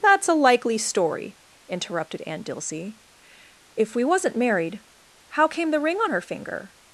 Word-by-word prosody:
"That's 395 -2 +7
a 340 - +5
likely 245 -6 +5
story," 220 - -1 0.3
interrupted 175 -3 -6
Aunt 155 - -9
Dilsey 180 +8 -8 0.8
"If 220 +1 -1
we 240 - +2
wasn't 360 +3 +2
married, 215 -5 0 0.5
how 310 +1 +4
came 320 0 -2
the 305 - +2
ring 320 +5 0
on 450 0 +1
her - - 0
finger?" - - -10
245 Hz, 155 wpm, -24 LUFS, 205-320 Hz, 0.8 s, That's